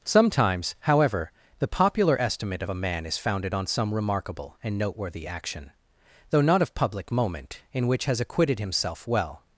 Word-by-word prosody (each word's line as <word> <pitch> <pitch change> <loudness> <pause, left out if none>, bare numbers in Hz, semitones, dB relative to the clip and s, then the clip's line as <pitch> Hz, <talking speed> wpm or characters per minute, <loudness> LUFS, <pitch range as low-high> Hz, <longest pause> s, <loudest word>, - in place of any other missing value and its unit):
Sometimes, 145 - +4
however, 145 - +3 0.3
the - - 0
popular 190 - +3
estimate 105 -6 -2
of - - -4
a 95 - -3
man 90 -3 -3
is 80 -1 -2
founded 95 0 -2
on 95 -1 -2
some 105 +2 0
remarkable 105 -3 -4
and 105 -2 -4
noteworthy 100 -6 -5
action, 70 -2 -7 0.6
though 150 - +6
not 170 +6 +5
of 175 - +1
public 100 0 -3
moment, 100 - -3
in 125 -2 0
which 130 0 +1
has 130 -4 0
acquitted 140 +1 +1
himself 95 -5 -2
well. - - -1
105 Hz, 170 wpm, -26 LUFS, 95-135 Hz, 0.6 s, though